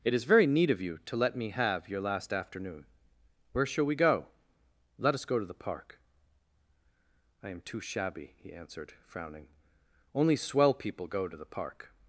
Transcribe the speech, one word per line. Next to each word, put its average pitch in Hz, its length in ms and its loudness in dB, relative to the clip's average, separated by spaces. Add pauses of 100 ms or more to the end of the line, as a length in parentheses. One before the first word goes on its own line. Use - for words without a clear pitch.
It 120 120 2
is 117 80 0
very 185 240 6
neat 151 240 4
of 92 100 0
you 85 240 -4
to - 100 -6
let 120 200 0
me 117 160 -4
have 98 360 0
your 98 140 -4
last 98 320 -4
afternoon. 92 540 -8 (640)
Where 135 160 0
shall 147 180 -2
we 147 100 0
go? 143 320 4 (720)
Let 139 160 2
us 135 120 -6
go 127 120 0
to 107 80 0
the 87 80 -12
park." - 460 -10 (1400)
"I 104 60 -8
am 87 120 -10
too - 180 -8
shabby," 95 580 -6
he - 140 -14
answered, 82 420 -12 (120)
frowning. 78 420 -10 (680)
"Only 147 240 4
swell 143 360 4
people 92 320 -6
go 95 220 -4
to 80 80 -10
the 76 80 -14
park." - 480 -10 (160)